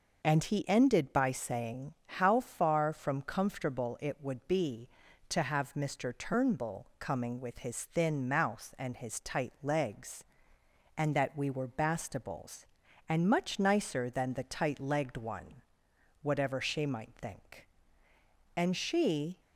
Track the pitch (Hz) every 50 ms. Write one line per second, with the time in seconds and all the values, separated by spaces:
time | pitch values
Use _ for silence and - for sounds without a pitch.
0 | _ _ _ _ - 156 156 160 - - - 202 - - 190 226 262 277 240 175
1 | 135 - _ 143 135 131 127 - - - 127 120 120 113 117 127 135 151 - _
2 | _ - - - 185 190 220 262 247 - - - 175 156 156 151 151 156 156 -
3 | - 151 139 139 - - - 190 190 202 - - - 156 127 127 123 120 120 -
4 | 143 147 - - 143 139 131 120 _ - 180 190 175 147 120 110 120 - - -
5 | - - - _ - - - 175 151 123 147 143 143 - - 147 143 139 - -
6 | - 127 120 - - - - 233 269 269 202 135 120 110 95 98 - - - _
7 | - - 143 127 120 120 120 123 131 120 - - - 123 117 - - - - 170
8 | 165 160 156 143 127 123 135 156 160 123 104 - - - - - 139 127 120 -
9 | 127 110 - - _ - - 151 127 - - _ - 139 151 160 143 110 98 -
10 | - - - - - _ _ _ - _ - _ _ _ _ _ _ _ _ -
11 | 156 156 143 147 139 - - 143 143 139 127 131 131 127 - - 151 156 165 160
12 | - - - 131 - 101 85 - - - - - - _ _ _ _ _ - -
13 | _ - 160 160 170 190 254 370 - - - - 196 196 202 208 - - - 135
14 | 123 123 120 135 131 131 127 139 123 _ - - 175 151 143 - 139 135 147 147
15 | 143 127 - 131 113 110 104 90 76 80 - 131 _ _ _ _ _ _ _ _
16 | _ _ _ _ - 143 143 139 139 131 135 131 - - - 160 151 143 131 113
17 | 110 - - - - 110 95 - - _ - - - _ _ _ _ _ _ _
18 | _ _ _ _ _ _ _ _ _ _ _ 175 175 180 175 - - - - 339
19 | 339 226 160 147 147 165 185 _ _ _ _